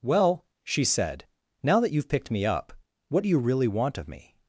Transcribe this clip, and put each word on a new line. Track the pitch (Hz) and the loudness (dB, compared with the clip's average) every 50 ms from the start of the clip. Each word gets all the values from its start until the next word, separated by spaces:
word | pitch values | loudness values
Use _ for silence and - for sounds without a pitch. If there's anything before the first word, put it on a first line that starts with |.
| - | 0
"Well," | 120 156 202 190 175 180 156 _ _ _ _ _ | 0 2 4 4 2 2 0 _ _ _ _ _
she | - - 147 131 | -4 -2 -2 0
said, | - - - 92 78 69 67 - _ _ _ _ _ _ _ | 0 0 0 -2 -4 -6 -10 -14 _ _ _ _ _ _ _
"now | - 135 180 226 | 0 2 2 2
that | 240 - | 2 0
you've | 147 151 143 _ | -2 -2 -2 _
picked | - 135 - - | -4 -4 -2 -2
me | 113 101 95 | -2 0 0
up, | 107 92 71 - - - - _ _ _ _ _ _ | 0 0 -2 -4 -8 -20 -20 _ _ _ _ _ _
what | 139 185 | -2 0
do | - | 2
you | 208 175 | 2 0
really | 143 120 120 131 131 131 | 2 2 2 2 2 0
want | 113 98 110 123 143 - | 0 0 0 -2 -2 -4
of | - 76 | -8 -10
me?" | 73 71 - - _ _ _ _ | -10 -14 -16 -18 _ _ _ _